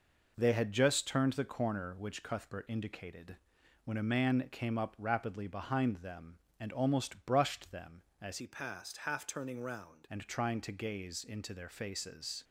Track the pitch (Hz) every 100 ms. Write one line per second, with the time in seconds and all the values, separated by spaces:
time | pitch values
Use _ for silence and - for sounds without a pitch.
0 | _ _ _ - 120 117 107 101 139 -
1 | - 135 135 127 127 - 117 104 90 92
2 | 104 - - 110 - 98 - 113 104 -
3 | 90 85 85 95 _ _ _ _ - 110
4 | 110 120 131 127 131 - 117 113 110 -
5 | 107 113 113 98 101 98 98 131 127 92
6 | 90 85 82 85 _ _ 107 123 135 139
7 | - - - 131 143 - - 90 85 85
8 | _ _ 101 - 123 - 135 92 - -
9 | - 147 - 147 131 123 123 117 87 -
10 | - 104 - - 117 113 107 98 110 104
11 | 90 85 - 107 - 92 87 - 104 95
12 | 92 80 - - -